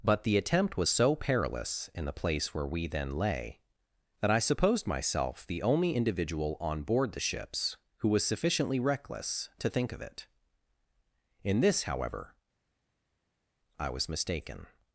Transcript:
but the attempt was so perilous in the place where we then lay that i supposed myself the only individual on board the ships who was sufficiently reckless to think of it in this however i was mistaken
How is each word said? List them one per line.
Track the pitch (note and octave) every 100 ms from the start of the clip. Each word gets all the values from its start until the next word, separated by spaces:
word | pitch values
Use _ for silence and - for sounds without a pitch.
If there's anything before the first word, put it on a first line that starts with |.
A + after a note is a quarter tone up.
but | - G#2
the | - G2+
attempt | - F3 G3 -
was | F2
so | - B2
perilous | D3+ - B2+ C#2 A#1+ - - -
in | -
the | C#2+
place | - F2 D2+ -
where | - C#2+
we | E2 E2
then | D#2 C#2
lay | C#2+ G#2 C#2 A1+ - _ _ _ _ _ _
that | -
i | A2
supposed | - D3 F#3+ A#3 -
myself | C#2 - D#2 C2 - -
the | E2+
only | G#2 D3+ F3+
individual | B2 A2+ F2 E2 D#2+ D2+ D#2
on | E2 D#2
board | D2 A#2+ C3
the | -
ships | - - - - - - _ _
who | G#2+
was | G#2
sufficiently | - G#2+ E3+ - C3 C3
reckless | B2+ C#3 - - - - - _
to | A#2
think | - B2
of | -
it | A#2 - - _ _ _ _ _ _ _ _ _ _ _
in | G2+ G2+
this | F#3+ -
however | - C2 B1 - - _ _ _ _ _ _ _ _ _ _ _ _ _ _ -
i | C#2+
was | B1+ -
mistaken | D#2+ - E2 - G1+ - _ _